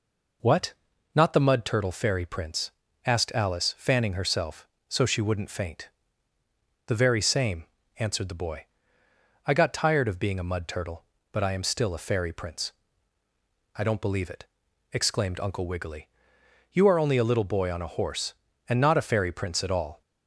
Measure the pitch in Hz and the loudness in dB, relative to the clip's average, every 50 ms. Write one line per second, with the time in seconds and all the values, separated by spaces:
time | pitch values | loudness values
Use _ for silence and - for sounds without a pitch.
0 | _ _ _ _ _ _ _ _ - 113 143 185 - - - _ _ _ _ _ | _ _ _ _ _ _ _ _ 4 4 4 4 2 -6 -10 _ _ _ _ _
1 | _ _ _ 147 160 165 - 156 139 135 131 123 - - - 110 95 92 90 - | _ _ _ 4 4 6 4 4 4 4 4 2 0 -2 -2 0 -2 -2 -4 -2
2 | - 110 95 90 90 - - - 85 78 - - - - _ _ _ _ _ _ | 0 0 0 0 -4 -6 -6 -8 -8 -6 -6 -6 -6 -6 _ _ _ _ _ _
3 | _ 127 120 113 - - - 123 107 95 90 87 - - - - - - 131 123 | _ 0 2 2 0 0 0 0 0 0 -2 -2 -2 -4 -4 -2 0 2 2 2
4 | 117 104 90 92 90 - - - 85 78 - - - _ _ _ _ _ - - | 2 0 -2 -2 -2 -2 -2 -2 -2 -4 -8 -14 -20 _ _ _ _ _ 0 0
5 | 131 117 - - 104 104 110 101 98 - - - 101 85 - - - - _ _ | 2 2 2 0 0 0 0 -2 -4 -8 -6 -6 -6 -6 -8 -12 -18 -20 _ _
6 | _ _ _ _ _ _ _ _ _ _ _ _ _ _ _ _ _ - 123 107 | _ _ _ _ _ _ _ _ _ _ _ _ _ _ _ _ _ -4 2 4
7 | 127 127 120 110 - - - 143 131 110 90 80 - _ _ _ _ _ _ - | 4 4 4 4 2 2 2 2 0 0 -2 -6 -10 _ _ _ _ _ _ -4
8 | 117 107 - - 98 87 90 85 90 82 78 - - _ _ _ _ _ _ _ | -4 -4 -2 -4 -4 -6 -6 -6 -6 -6 -6 -8 -12 _ _ _ _ _ _ _
9 | _ _ _ _ _ _ _ _ _ - 143 143 165 147 - - - 156 156 147 | _ _ _ _ _ _ _ _ _ 0 2 4 2 2 2 0 2 2 2 4
10 | 127 110 95 87 - 101 95 92 87 87 90 90 85 - - 90 87 87 82 - | 2 0 -2 -2 -2 -2 -2 -2 -2 -2 -4 -4 -4 -6 -6 -6 -6 -6 -10 -12
11 | _ _ _ _ _ _ - 107 101 95 95 95 95 - - - 123 98 85 82 | _ _ _ _ _ _ -2 -2 0 0 -2 -2 -2 -4 -2 -2 -2 -2 -2 -6
12 | - - 107 92 87 85 78 - - 82 - - - - _ _ _ _ _ _ | -4 -2 -2 0 0 -2 -6 -8 -12 -12 -10 -10 -10 -10 _ _ _ _ _ _
13 | _ _ _ _ _ _ _ _ _ _ _ _ _ _ _ - 104 110 110 104 | _ _ _ _ _ _ _ _ _ _ _ _ _ _ _ -2 -2 -2 -2 0
14 | - 104 98 98 90 - - _ - _ _ _ _ _ _ _ _ _ - 127 | -2 -2 0 0 -2 -4 -8 _ -16 _ _ _ _ _ _ _ _ _ -4 -2
15 | - - - - 104 92 90 - - 101 - - 92 87 90 85 - 82 76 76 | -2 0 0 0 -2 -2 -2 -4 -6 -6 -4 -4 -4 -4 -4 -6 -6 -8 -10 -12
16 | - _ _ _ _ _ _ _ _ _ _ _ _ _ _ 175 196 202 180 165 | -14 _ _ _ _ _ _ _ _ _ _ _ _ _ _ 4 6 6 6 6
17 | 156 147 135 123 117 113 120 117 104 92 107 98 92 90 87 87 87 82 - - | 4 4 4 4 4 4 4 2 2 2 0 0 0 0 -2 -4 -6 -6 -4 -2
18 | 101 78 71 - - - - _ _ _ _ _ _ - 120 123 135 151 160 151 | -2 -2 -2 -6 -8 -8 -10 _ _ _ _ _ _ -2 0 2 4 4 4 2
19 | - - 120 107 92 87 87 - - 90 85 - - 90 95 90 80 73 - _ | 2 2 2 2 2 0 -2 -4 -6 -4 -4 -4 -2 0 0 0 -2 -4 -10 _
20 | _ _ _ _ _ | _ _ _ _ _